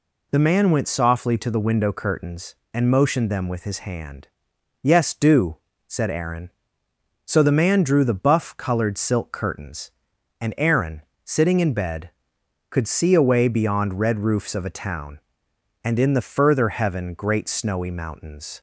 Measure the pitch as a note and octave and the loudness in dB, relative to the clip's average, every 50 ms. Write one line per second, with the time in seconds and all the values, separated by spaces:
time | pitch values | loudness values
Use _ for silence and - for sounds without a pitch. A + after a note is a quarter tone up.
0 | _ _ _ _ _ _ - C#3+ D3+ D#3 F3 G3 G3+ F#3+ D#3+ C#3+ C3 - - - | _ _ _ _ _ _ 2 2 4 4 4 4 4 4 4 2 0 -2 -2 2
1 | B2+ A#2+ B2 A#2+ - B2 A#2+ A2 - A#2+ G#2+ A2+ G#2 A2+ A2+ A2 G#2 G#2 G2+ - | 4 4 4 2 2 0 0 0 0 -2 -2 0 0 2 2 2 2 0 -2 -2
2 | - G#2 F#2 - - F2 E2+ F2+ - - - _ _ _ - A#2 B2 B2 B2+ C3+ | -4 -4 -4 -4 -6 -10 -10 -10 -12 -16 -20 _ _ _ -4 0 2 4 4 4
3 | C#3+ - - C3+ A#2 G2 G#2 F#2+ F#2 F2+ F2+ F2 - G#2 G2 - - G2+ F2+ E2 | 2 2 2 -2 -2 0 0 -2 -2 -4 -4 -6 -6 -8 -8 -8 -8 -10 -10 -10
4 | D#2 C#2+ C#2 C#2 - _ _ _ _ _ _ _ _ _ _ _ - C3 E3 F3 | -10 -12 -14 -18 -20 _ _ _ _ _ _ _ _ _ _ _ 2 4 4 4
5 | D#3 - - _ C#3+ D3+ D#3 C3 F#2+ E2 D#2+ _ _ _ _ _ _ _ - - | 4 0 -4 _ 4 6 6 4 4 0 -6 _ _ _ _ _ _ _ -6 -4
6 | A2+ G2+ D#2+ E2+ E2+ E2 E2 E2 F2 F2 _ _ _ _ _ _ _ _ _ _ | -4 -2 -2 -4 -6 -6 -8 -8 -10 -14 _ _ _ _ _ _ _ _ _ _
7 | _ _ _ _ _ - - D#3+ D3 C#3+ C#3+ D3+ E3+ F#3 G3+ G3 F3 C3 C#3+ C#3+ | _ _ _ _ _ 0 2 4 4 6 4 4 2 4 2 2 2 2 2 2
8 | C#3 A#2+ G#2+ F#2 - C#3 D#3 E3+ - - - - - - A#2+ A#2 A2+ G#2 G2+ - | 2 2 -2 0 2 2 2 2 0 -8 -18 -10 -4 -2 0 0 0 -2 -2 -4
9 | - - B2 A#2+ - _ - - - F#2+ - - D2+ C2 - - - - _ _ | -4 0 0 -2 -2 _ -8 -6 -4 -4 -4 -6 -12 -14 -14 -16 -16 -18 _ _
10 | _ _ _ _ _ _ _ _ A#2 A2+ - - D3+ E3 D#3+ C3 F2 D#2+ D#2+ D2+ | _ _ _ _ _ _ _ _ -6 -6 -4 -2 0 0 2 0 0 -4 -8 -12
11 | _ _ _ _ _ - - - D#3 E3+ F#3 F3+ F3 D#3 A#2+ G#2 F#2 E2+ D#2+ D#2+ | _ _ _ _ _ -6 0 0 2 2 2 2 2 0 0 -2 -4 -4 -6 -8
12 | E2+ - _ _ _ _ _ _ _ _ _ _ _ _ - C#3+ A2+ - - - | -10 -14 _ _ _ _ _ _ _ _ _ _ _ _ -2 -2 -2 -2 -4 -2
13 | E3 F3+ F#3 E3+ C#3+ B2+ B2 A#2+ B2 B2+ A2 A#2 A2 G#2 G2+ G2+ G#2 G2+ F#2 F#2+ | 2 4 4 6 6 4 4 4 2 2 2 0 0 0 0 0 0 -2 -2 0
14 | G#2+ A2+ A#2 G#2+ G2+ A2 G#2+ G2+ - - - G2+ F2 F#2 - - - G2+ F2 D#2 | 0 0 0 0 0 0 0 0 -2 -4 -6 -6 -6 -6 -10 -8 -6 -6 -6 -6
15 | D2 D2 D2 D2+ _ _ _ _ _ _ _ _ _ _ _ _ - A#2+ A#2 A2+ | -8 -12 -16 -18 _ _ _ _ _ _ _ _ _ _ _ _ -4 -2 0 2
16 | C3 C#3+ C#3 B2+ - - - - C#3+ D3 D3 C3 A#2+ G#2 - - A2+ G2+ F2 F#2 | 2 2 2 0 -2 -2 0 2 4 4 4 4 2 0 0 -2 -2 -2 -2 -4
17 | F2 F2+ E2+ - - G#2 G#2+ A2 - - - - - A2 F#2+ F2+ F2+ F2+ F2+ F2 | -6 -8 -8 -4 -2 -2 -2 -2 -2 -6 -8 -6 -4 -4 -4 -2 -4 -6 -6 -6
18 | E2 D#2+ D2 - - D#2 D2 D2 D2+ - - - | -8 -8 -10 -12 -14 -16 -14 -14 -16 -16 -16 -16